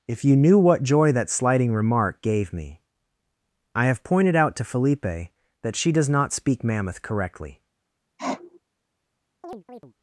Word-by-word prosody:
If 120 +2 -8
you 140 0 +6
knew 160 +9 +6
what 175 -5 +5
joy 145 +3 +3
that 120 -5 -2
slighting 125 -2 +1
remark 110 -2 -1
gave 105 -5 -2
me! 80 -2 -13 0.9
I 120 +1 +1
have 130 -3 -1
pointed 185 -1 +2
out 155 -2 +2
to 125 - -6
Felipe 135 +4 -2 0.6
that 115 -1 -7
she 170 - 0
does 160 -3 +1
not 140 -1 0
speak 135 -5 -2
Mammoth 105 -5 -5
correctly. 90 -9 -8
125 Hz, 140 wpm, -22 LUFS, 110-145 Hz, 0.9 s, you